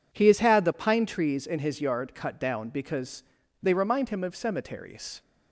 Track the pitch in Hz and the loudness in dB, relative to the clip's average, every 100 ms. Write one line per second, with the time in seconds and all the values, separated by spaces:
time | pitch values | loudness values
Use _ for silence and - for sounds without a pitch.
0 | _ - 208 208 226 214 170 - 220 226 | _ 6 6 8 6 6 4 0 0 2
1 | 220 - 156 139 - 160 151 131 139 120 | 0 0 -2 -2 -4 -4 -4 -2 -2 -2
2 | 131 - 151 - 131 113 113 143 131 143 | -4 -6 -8 -4 -4 -4 -4 -6 -4 -6
3 | 127 - _ _ _ _ 190 185 202 262 | -6 -12 _ _ _ _ 0 2 2 0
4 | 262 202 180 - 233 170 - 110 92 - | -2 -4 -6 -4 -4 -4 -6 -12 -12 -14
5 | - - _ _ _ | -16 -16 _ _ _